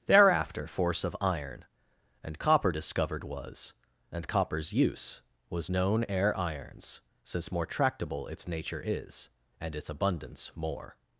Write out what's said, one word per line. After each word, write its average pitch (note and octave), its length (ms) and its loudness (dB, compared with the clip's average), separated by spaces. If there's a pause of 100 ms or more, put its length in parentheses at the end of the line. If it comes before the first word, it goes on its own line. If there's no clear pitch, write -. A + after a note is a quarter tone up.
Thereafter F2+ 600 6
force F2 360 2
of F2 180 -2
iron D2 440 0 (580)
And D#2+ 160 -6
copper D3+ 320 4
discovered D#2 540 -2
was; - 500 -8 (380)
and E2+ 160 -4
copper's F2 460 0
use - 480 0 (280)
Was E2+ 200 -2
known F#2+ 400 2
ere G2 300 2
iron's, - 640 -6 (220)
since - 280 -4
more E2+ 140 0
tractable D2+ 600 -2
Its - 200 -6
nature E2 360 -4
is D#2 460 -4 (300)
and D#2+ 160 -6
its D2+ 140 -6
abundance D2+ 680 -2
more. D#2 440 -6 (220)